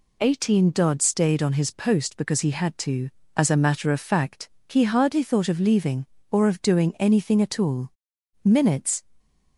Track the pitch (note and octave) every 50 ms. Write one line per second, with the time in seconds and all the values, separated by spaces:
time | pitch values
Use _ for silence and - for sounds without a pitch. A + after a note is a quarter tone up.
0 | _ _ _ _ G#3 B3+ C#4+ - - - G#3+ G3 F#3 F3+ D#3 - F3 D#3+ D3 C#3
1 | - - - - E3+ D#3 D#3 D3 D3+ C#3+ C#3 C#3+ D3 - - - - B3 A3+ D3+
2 | C3 - - - D3+ - D#3 - - D3+ C3+ D3+ F3+ E3+ - - - D3 C3 B2+
3 | B2+ C3+ _ - - _ _ - D#3 - D#3 D3 D3 D3 C#3+ - - D3+ C#3+ C#3+
4 | - - G#3 E3+ C3+ - - _ - _ - - _ _ - C4+ B3 G#3 A3 A#3+
5 | C4 C#4+ C#4+ D#4 C4+ - B3+ G#3 F3+ F#3+ F3 E3 F#3 G#3 A3 G#3 E3 D3 C3 C3
6 | C3+ _ - - _ _ - G#3 G#3 G#3+ F#3 F3+ - G#3 F3+ F3 E3 E3 - -
7 | F#3+ G#3 A3 G#3+ - - G#3+ G#3 G#3 - - - G3+ D3+ C3 B2+ B2+ - _ _
8 | _ _ _ _ _ _ _ _ _ G3 G#3+ C#4+ D4 G#3 C#3 C3 _ - - -
9 | _ _ - - _ _ _ _ _ _ _